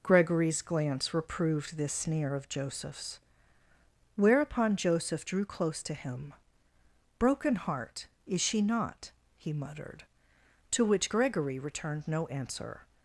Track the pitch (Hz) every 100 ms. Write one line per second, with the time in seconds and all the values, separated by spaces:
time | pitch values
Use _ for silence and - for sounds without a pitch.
0 | - 185 170 170 165 156 - 160 151 135
1 | - 165 160 - 165 151 - 156 147 -
2 | - 156 143 139 135 143 135 - 139 -
3 | - - _ _ _ _ _ _ _ _
4 | _ - 202 262 294 - 220 202 180 170
5 | - 160 - 185 202 - 165 147 - 151
6 | 139 127 143 - _ _ _ _ _ _
7 | _ _ 247 277 302 220 - 139 117 -
8 | - _ - 180 - 220 208 233 185 -
9 | - _ _ _ - 151 143 151 - -
10 | - _ _ _ _ _ _ - 220 196
11 | - 214 269 196 143 131 147 - 156 151
12 | 147 160 165 139 123 - 110 - - _